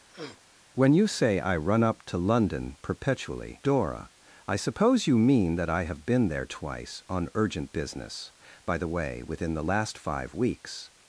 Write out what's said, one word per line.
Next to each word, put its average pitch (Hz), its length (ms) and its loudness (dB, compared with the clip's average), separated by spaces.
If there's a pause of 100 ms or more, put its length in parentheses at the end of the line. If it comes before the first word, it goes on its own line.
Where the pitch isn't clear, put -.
(760)
When 135 160 6
you 196 160 6
say 110 320 2
I 92 160 0
run 98 260 2
up 113 200 2
to - 160 -6
London 87 640 0
perpetually, - 840 -6
Dora, 87 460 0 (360)
I 98 120 -2
suppose 226 500 2
you 127 100 6
mean 110 380 6
that 85 140 -2
I 85 140 0
have 78 200 -6
been 120 240 2
there 69 160 -2
twice 64 640 -10
on 90 260 -2
urgent 95 380 -2
business, - 640 -8 (320)
by 87 100 0
the 82 120 -2
way 71 360 -4
within 80 320 -4
the 78 80 -4
last 101 340 -2
five 69 380 -6
weeks." - 560 -6 (180)